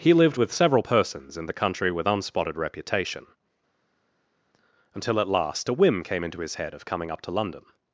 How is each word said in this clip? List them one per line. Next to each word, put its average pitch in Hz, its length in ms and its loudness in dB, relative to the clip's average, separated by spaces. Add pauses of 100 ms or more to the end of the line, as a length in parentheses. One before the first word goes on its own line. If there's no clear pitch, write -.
He 170 120 6
lived 165 260 6
with 117 160 2
several 139 300 4
persons 90 580 0
in 82 80 -8
the 80 80 -6
country 92 360 0
with 85 160 -2
unspotted 92 480 -2
reputation, 80 720 -4 (1700)
until 107 260 -2
at 101 80 0
last 87 400 -2
a 123 60 -2
whim 131 300 2
came 87 200 -4
into 82 180 -8
his 80 160 -8
head 78 180 -8
of 73 100 -18
coming 85 260 -4
up 78 120 -8
to - 80 -10
London. 87 320 -4 (320)